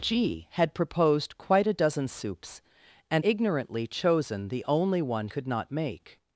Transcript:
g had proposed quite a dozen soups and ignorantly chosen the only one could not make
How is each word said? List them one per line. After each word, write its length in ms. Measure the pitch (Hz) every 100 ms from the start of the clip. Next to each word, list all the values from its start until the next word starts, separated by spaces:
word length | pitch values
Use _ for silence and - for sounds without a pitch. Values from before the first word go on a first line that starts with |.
g 460 | - 226 196 82 -
had 200 | - 165
proposed 640 | - 165 170 160 151 - -
quite 300 | - 190 202
a 80 |
dozen 320 | 190 156 147 135
soups 560 | - 107 90 - - _ _ _ _ _
and 120 | 160
ignorantly 640 | 175 214 220 151 113 113 117
chosen 600 | - 180 165 143 101 98
the 160 | 123 -
only 360 | 151 190 180
one 260 | 139 110 107
could 200 | 147 131
not 240 | 117 -
make 480 | 143 151 85 - _ _